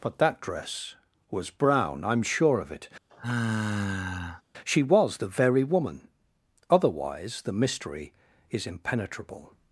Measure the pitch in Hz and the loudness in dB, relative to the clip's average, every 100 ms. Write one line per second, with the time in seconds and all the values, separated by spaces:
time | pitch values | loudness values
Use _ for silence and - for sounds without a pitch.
0 | 117 - 156 127 - 80 - - - - | -6 2 0 0 -8 -8 -8 -12 -12 -18
1 | _ _ _ 95 85 _ 143 139 87 71 | _ _ _ -8 -8 _ 4 4 2 -2
2 | 92 117 107 - 160 117 - - - - | 0 0 0 4 4 4 -2 -12 -14 -20
3 | _ - 117 120 113 110 107 104 101 95 | _ -10 -4 -2 -2 -2 -2 -2 -2 -4
4 | 92 92 87 85 _ - - 156 135 196 | -6 -8 -10 -14 _ -14 0 2 6 6
5 | 143 - 101 - 127 131 135 180 120 71 | 6 -2 -6 2 4 4 2 0 0 -8
6 | - _ _ _ _ _ _ 180 156 76 | -18 _ _ _ _ _ _ 4 4 0
7 | 69 71 95 - - 98 131 - 73 73 | -8 -8 -10 -8 -6 0 0 -2 -10 -10
8 | 73 _ _ _ _ 110 95 87 - 123 | -12 _ _ _ _ -8 -8 -8 -4 -4
9 | 98 - - - - _ _ | -4 -10 -14 -16 -18 _ _